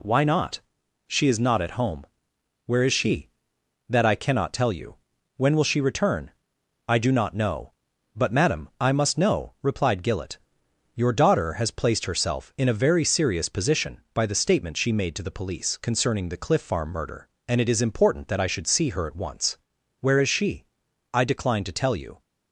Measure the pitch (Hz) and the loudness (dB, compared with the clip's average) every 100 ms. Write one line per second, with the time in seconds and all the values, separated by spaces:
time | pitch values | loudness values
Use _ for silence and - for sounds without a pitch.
0 | 101 123 151 165 82 - _ _ _ _ | 2 2 4 2 -2 -8 _ _ _ _
1 | _ - 143 110 123 110 85 - 117 76 | _ 2 2 4 2 2 0 -2 -4 -4
2 | - _ _ _ _ _ - 123 131 - | -12 _ _ _ _ _ -2 2 2 2
3 | 220 78 - _ _ _ _ _ - 120 | 0 -2 -4 _ _ _ _ _ 0 2
4 | 110 104 - 127 82 - 123 87 53 - | 4 2 0 0 0 0 -2 -2 -10 -18
5 | _ _ _ - 131 151 143 151 135 - | _ _ _ 0 2 4 2 2 0 0
6 | 202 92 69 _ _ _ _ _ - 120 | 0 0 -6 _ _ _ _ _ 0 2
7 | 123 131 101 98 107 73 - _ _ _ | 4 2 2 0 -2 -2 -8 _ _ _
8 | _ 107 117 123 165 80 76 _ 123 139 | _ -2 0 2 2 0 -8 _ 0 2
9 | 143 - 196 90 64 _ 139 - 139 98 | 0 2 0 0 -4 _ -4 0 0 0
10 | 101 98 69 - _ _ _ _ _ - | -2 -2 -4 -14 _ _ _ _ _ -2
11 | 120 117 160 175 82 80 117 - 123 110 | 0 4 4 4 0 -2 -4 0 0 0
12 | - 85 92 69 - - 131 107 135 175 | -2 -2 -2 -4 -8 -2 0 2 2 2
13 | 143 - 147 87 - - 104 156 - 60 | 2 2 2 0 -2 -2 0 0 -2 -10
14 | _ - 110 101 - 180 87 76 120 107 | _ -2 0 0 2 2 0 -4 0 0
15 | 90 80 87 - 95 78 - - - 113 | 0 -4 -8 -6 -6 -4 -4 -4 -4 0
16 | 127 107 90 87 - 160 - 90 78 85 | 0 -2 -4 -8 -2 -2 0 -4 -2 -6
17 | 73 - - _ - 120 117 110 117 - | -6 -10 -18 _ -2 0 2 0 0 2
18 | 208 73 71 98 92 - 82 - 156 92 | 2 2 -4 -2 -2 -2 -2 0 0 -2
19 | 80 78 85 - - - _ _ _ _ | -6 -6 -8 -4 -6 -6 _ _ _ _
20 | 131 139 135 - 202 78 _ _ _ _ | 0 2 2 0 -2 -4 _ _ _ _
21 | _ 123 127 127 131 107 95 - 135 98 | _ 0 0 0 0 0 -2 -2 -2 -2
22 | 62 - _ _ _ | -8 -18 _ _ _